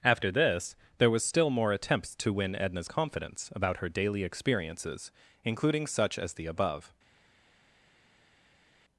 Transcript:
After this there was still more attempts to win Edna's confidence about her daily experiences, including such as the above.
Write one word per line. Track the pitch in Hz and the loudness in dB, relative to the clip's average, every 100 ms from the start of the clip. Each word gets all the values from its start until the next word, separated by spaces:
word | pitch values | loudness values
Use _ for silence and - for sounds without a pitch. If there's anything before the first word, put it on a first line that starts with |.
After | 127 120 98 | 6 4 2
this | 98 156 87 - - - _ | 2 2 2 -4 -14 -20 _
there | 120 | 6
was | 113 | 6
still | - 165 156 | 2 2 2
more | 123 110 | 2 2
attempts | 98 - 120 - | 0 2 0 0
to | - 113 | -4 0
win | 101 95 | 0 0
Edna's | 95 95 87 85 | 0 -2 -2 -4
confidence | - 156 - 78 - - | -2 -2 -4 -8 -12 -10
about | - 95 90 | -2 -2 0
her | 87 | -4
daily | 87 104 101 | 0 0 0
experiences, | 90 - - 113 80 82 85 67 - _ - _ | -4 -2 0 0 -2 -8 -8 -8 -14 _ -20 _
including | 117 113 151 151 151 | -6 0 0 0 -2
such | - 104 - | 0 0 0
as | 90 | -8
the | - | -6
above. | 80 92 95 73 - _ _ _ _ _ _ _ _ _ _ _ _ _ _ _ _ _ _ _ _ | -8 -2 -2 -2 -12 _ _ _ _ _ _ _ _ _ _ _ _ _ _ _ _ _ _ _ _